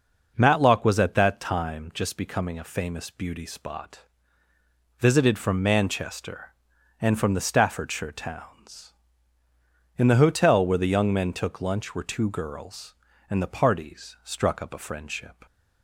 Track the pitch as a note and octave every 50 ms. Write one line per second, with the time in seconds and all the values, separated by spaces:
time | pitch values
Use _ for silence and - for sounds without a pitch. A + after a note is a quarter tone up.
0 | _ _ _ _ _ _ _ - A#2 C3+ D3+ D#3+ C#3+ B2 A#2 - - A2+ G2 G2+
1 | G2 F2 - - G2 G2 G2 _ - - F#2+ F2 E2 D#2+ D#2 D#2 D#2 E2 _ -
2 | E2 - - - F#2+ - - G2+ F2+ F2 E2 E2 - - - G#2 F2+ F2 E2+ F2
3 | - - _ - F#2+ F2 E2+ E2 E2 - - - _ D#2 D2 D#2 - - - -
4 | _ _ _ _ _ _ _ _ _ _ _ _ _ _ _ _ _ _ _ _
5 | A#2+ B2 B2 D3+ C3 B2 A2 - - G#2 F#2+ F#2 F#2+ G2+ G#2+ G#2+ G2+ F#2 - -
6 | F2+ - - - - - F#2 - - - _ _ _ _ _ _ _ _ _ _
7 | A2+ A2+ A2 A2 - G#2 F#2+ F2+ - - - B2 A2 F#2+ - - D#2+ - - -
8 | E2 D2+ - - - - D#2 D2 - - _ _ _ - - - - - _ _
9 | _ _ _ _ _ _ _ _ _ _ _ _ _ _ _ _ _ _ _ -
10 | B2 B2 A#2+ A#2 D3 E3 E3 - F3 E3 B2 G2 F#2 F2+ F#2 F2 F#2 F#2 F#2+ G2+
11 | G#2 G2+ G2 F#2+ F#2 F2+ F2 - - F2+ - - F#2 F#2 F#2+ G2+ - - - F2
12 | E2+ - - - A2+ G#2 G2 - D#2+ D2+ C#2+ D2 - F#2+ - - - - _ _
13 | _ _ _ _ _ _ G#2 G2 F2+ - - - D3 B2+ G#2 E2+ D#2 D2 - -
14 | - - - _ _ - - - - F2 - - E2 D#2+ - - - - D#2 D#2
15 | D#2 D2+ - - - - - _ - _ _ _ _ _ _ _